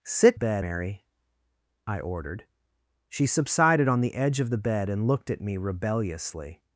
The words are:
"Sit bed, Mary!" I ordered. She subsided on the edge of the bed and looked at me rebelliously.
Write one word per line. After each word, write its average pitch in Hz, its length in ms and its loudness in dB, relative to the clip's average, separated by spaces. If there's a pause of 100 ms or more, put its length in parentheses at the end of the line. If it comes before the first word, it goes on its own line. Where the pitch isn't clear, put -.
"Sit - 360 4
bed, 107 320 0
Mary!" 90 460 -4 (800)
I 104 120 -4
ordered. 82 460 -8 (640)
She - 180 0
subsided 160 600 4
on 123 140 4
the 120 140 0
edge 139 260 0
of 120 80 0
the 120 80 0
bed 104 320 -2
and 104 180 0
looked 135 240 0
at - 100 -4
me 101 160 -4
rebelliously. 92 1040 -4 (140)